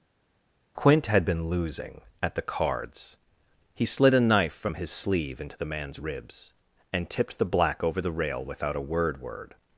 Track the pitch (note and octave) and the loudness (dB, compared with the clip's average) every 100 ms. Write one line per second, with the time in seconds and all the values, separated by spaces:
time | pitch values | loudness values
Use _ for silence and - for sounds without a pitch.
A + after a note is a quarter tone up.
0 | _ _ _ _ _ _ _ - C#3+ D#3 | _ _ _ _ _ _ _ 2 6 6
1 | A2 G#2+ F2 E2 E2 F2 E2 C#2+ - - | 6 2 2 -2 0 -2 -2 -6 -10 -14
2 | - _ F2 - - - D2+ A#1+ A#1+ - | -20 _ -4 -4 -6 -2 -2 -2 -8 -14
3 | - - _ _ _ _ _ - A#2 - | -16 -18 _ _ _ _ _ -2 0 6
4 | C3+ B2+ A#2 G#2+ F2+ - G#2+ D#2+ F2 - | 6 6 6 4 2 -4 -8 -4 -2 0
5 | G2+ F#2 C#2+ C2 D2 - D#2 D2+ C#2+ C#2 | 2 0 -2 -8 -12 -8 -6 -6 -8 -8
6 | D2+ C2+ A#1 - - _ _ _ _ F2+ | -8 -8 -10 -14 -16 _ _ _ _ -6
7 | E2+ - - - G2 F2+ D#2+ - E2 E2 | -4 -2 -4 -2 0 2 2 2 -2 0
8 | F2 D#2+ D2+ B1+ C2+ C2+ D2 C#2+ C#2 E2 | -2 -2 -2 -4 -8 -4 -4 -4 -2 0
9 | E2 C#2 B1+ G#1+ A1 - _ | 0 -2 -10 -12 -14 -20 _